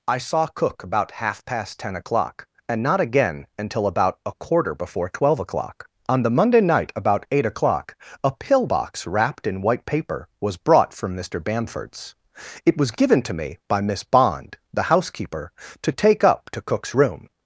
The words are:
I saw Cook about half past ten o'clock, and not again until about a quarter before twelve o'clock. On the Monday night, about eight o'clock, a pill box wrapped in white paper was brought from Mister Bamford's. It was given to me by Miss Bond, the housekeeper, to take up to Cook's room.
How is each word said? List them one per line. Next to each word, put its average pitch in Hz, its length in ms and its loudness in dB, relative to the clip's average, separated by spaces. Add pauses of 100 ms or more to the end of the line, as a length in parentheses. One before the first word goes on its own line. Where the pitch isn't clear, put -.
I 123 100 0
saw 160 300 -2
Cook - 340 -2
about 101 400 -4
half 104 240 -6
past 110 340 -6
ten 101 160 -8
o'clock, 95 520 -4 (240)
and 113 120 -2
not 170 200 0
again 110 440 0 (120)
until 107 280 -2
about 95 380 2
a 104 160 -6
quarter 143 340 0
before 87 360 -6
twelve 139 300 0
o'clock. - 500 -8 (180)
On 127 140 2
the 113 80 2
Monday 220 320 4
night, 151 340 2
about 104 340 0
eight 143 140 2
o'clock, 104 540 -2 (260)
a 135 80 2
pill 262 340 0
box 92 440 -4
wrapped 107 400 -2
in 95 160 -4
white 117 240 0
paper 147 420 -4 (100)
was 101 200 -4
brought 147 340 4
from 92 220 -6
Mister 90 240 -6
Bamford's. 107 760 -6 (520)
It 170 100 4
was 143 140 0
given 254 320 4
to 110 100 -8
me 78 240 -6 (120)
by 101 120 2
Miss 101 220 -2
Bond, 95 560 2 (120)
the 101 220 0
housekeeper, 95 580 -2 (300)
to 156 100 0
take 214 320 4
up - 300 2
to - 80 -8
Cook's - 320 -4
room. 117 380 0 (140)